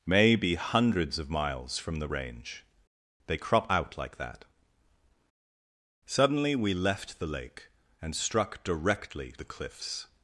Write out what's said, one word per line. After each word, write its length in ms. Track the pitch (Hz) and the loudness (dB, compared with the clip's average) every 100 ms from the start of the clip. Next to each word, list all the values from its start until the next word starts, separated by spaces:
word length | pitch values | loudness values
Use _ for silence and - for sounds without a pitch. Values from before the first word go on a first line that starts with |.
"May 300 | - 95 110 | 6 6 8
be 200 | 113 90 | 6 2
hundreds 640 | 85 - 113 120 95 73 80 | 0 0 2 4 2 -2 -4
of 100 | 71 | -4
miles 480 | 76 73 65 64 - | -2 -2 -4 -8 -8
from 200 | - 80 | -6 -6
the 100 | |
range. 600 | 73 73 64 58 - - _ _ _ _ _ _ - | -4 -4 -6 -10 -14 -16 _ _ _ _ _ _ -6
They 100 | 123 | -6
crop 320 | - 113 - | 2 2 4
out 280 | 92 73 - | 0 0 -8
like 200 | 65 - | -10 -8
that." 280 | 62 - - _ _ _ _ _ _ _ _ _ _ _ _ _ _ _ | -10 -10 -20 _ _ _ _ _ _ _ _ _ _ _ _ _ _ _
Suddenly 500 | - - 139 147 147 | -4 4 4 4 2
we 180 | 139 104 | 2 2
left 460 | 90 92 98 - - | 2 2 0 -6 -8
the 80 | 82 | -4
lake 420 | 69 62 - - _ _ _ | -4 -8 -16 -20 _ _ _
and 140 | 82 | -8
struck 480 | 78 - 113 98 - | -4 0 0 -2 -6
directly 720 | - 82 85 101 - 76 65 - | -4 0 2 2 -2 -10 -10 -12
the 60 | |
cliffs. 600 | - - 73 - - - - _ | -14 -8 -10 -8 -10 -10 -12 _